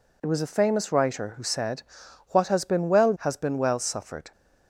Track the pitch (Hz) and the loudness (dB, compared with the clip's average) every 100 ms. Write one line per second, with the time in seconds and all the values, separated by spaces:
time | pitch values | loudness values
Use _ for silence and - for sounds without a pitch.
0 | _ _ 151 156 156 - 208 214 - 147 | _ _ -4 -2 -2 2 2 2 0 2
1 | 135 - 107 120 120 - 110 127 _ - | 2 -2 -10 -8 -6 -4 -4 -6 _ -20
2 | - - _ 185 185 190 - 180 170 196 | -20 -20 _ 2 2 -2 0 -2 4 4
3 | 226 196 147 139 147 139 131 123 - 107 | 4 2 -4 -4 -4 0 0 0 -4 -8
4 | - 80 - _ _ _ | -10 -14 -14 _ _ _